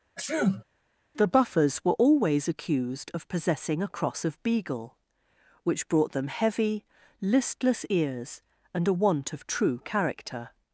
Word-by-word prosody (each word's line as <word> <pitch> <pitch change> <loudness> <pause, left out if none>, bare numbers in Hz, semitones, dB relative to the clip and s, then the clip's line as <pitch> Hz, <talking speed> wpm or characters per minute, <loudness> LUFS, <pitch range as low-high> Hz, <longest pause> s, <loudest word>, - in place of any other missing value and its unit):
The 210 - +6
Buffers 170 - +3
were 180 - +3
always 235 - +4
accused 135 -5 -3
of 170 - -8
possessing 165 -2 -1
a 200 - 0
cross - - -4
of 155 -2 -3
Beagle, 175 - -2 0.6
which - - -1
brought 155 -2 +3
them 135 0 -3
heavy, 215 +4 0 0.3
listless 255 +3 +1
ears 145 - -2 0.3
and 175 +2 +1
a - - +5
want 175 -7 +1
of 150 - -11
true 120 - +1
character. 145 - -3
170 Hz, 130 wpm, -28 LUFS, 140-210 Hz, 0.6 s, The